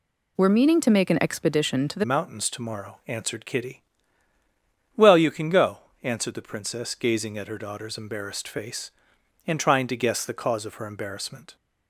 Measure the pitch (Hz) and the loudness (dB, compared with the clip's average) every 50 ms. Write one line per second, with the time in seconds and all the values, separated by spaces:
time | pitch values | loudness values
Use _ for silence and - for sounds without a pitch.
0 | _ _ _ _ _ _ _ - 190 190 202 226 262 302 330 339 - 247 214 196 | _ _ _ _ _ _ _ 2 4 4 6 6 6 6 4 4 4 4 4 4
1 | 185 - 175 - - - - - - 165 151 151 151 - - 131 139 147 - 185 | 4 2 2 0 2 -2 -2 -2 -2 0 0 2 0 0 -2 -2 -2 -2 -2 -4
2 | 202 117 135 151 175 175 113 110 - - - - 120 113 110 101 98 98 92 _ | -2 0 0 -2 -2 -4 -10 -8 -8 -8 -6 -6 -8 -8 -8 -10 -12 -14 -18 _
3 | _ - 123 113 98 - - 107 - - - 127 117 131 139 _ _ _ _ _ | _ -10 -10 -6 -6 -8 -8 -8 -10 -4 -4 -4 -4 -4 -14 _ _ _ _ _
4 | _ _ _ _ _ _ _ _ _ _ _ _ _ _ _ _ _ _ _ - | _ _ _ _ _ _ _ _ _ _ _ _ _ _ _ _ _ _ _ 8
5 | 214 208 185 165 160 147 - - 156 160 180 185 139 92 98 - _ _ _ _ | 10 10 10 10 6 2 0 -2 -4 2 4 4 4 4 0 -8 _ _ _ _
6 | - 135 117 110 - 120 104 113 - - - 107 101 - - 117 117 - - _ | -6 -6 -4 -4 -4 -6 -8 -10 -12 -10 -12 -10 -10 -8 -8 -8 -10 -10 -8 _
7 | - 120 113 107 110 110 104 104 98 101 110 101 107 101 104 104 107 110 - 113 | 0 0 0 0 -2 -6 -8 -10 -8 -10 -10 -10 -10 -12 -12 -12 -12 -12 -12 -12
8 | 110 101 113 104 101 101 95 - - - - - 104 120 - - - - _ _ | -10 -10 -10 -10 -10 -8 -10 -10 -12 -8 -10 -10 -10 -8 -10 -12 -12 -12 _ _
9 | _ _ _ _ _ _ _ _ _ - 160 151 - 160 139 131 131 123 127 117 | _ _ _ _ _ _ _ _ _ -6 -4 0 2 2 2 2 2 -2 -2 0
10 | 123 117 104 - - - 113 - - 131 117 107 110 107 - - 113 104 104 101 | 0 0 0 -2 -6 -8 -10 -4 -2 -2 -2 -2 -6 -10 -10 -10 -12 -12 -10 -10
11 | 110 98 98 101 - - - - - - - _ _ _ _ _ _ | -10 -10 -8 -10 -10 -12 -12 -16 -20 -20 -20 _ _ _ _ _ _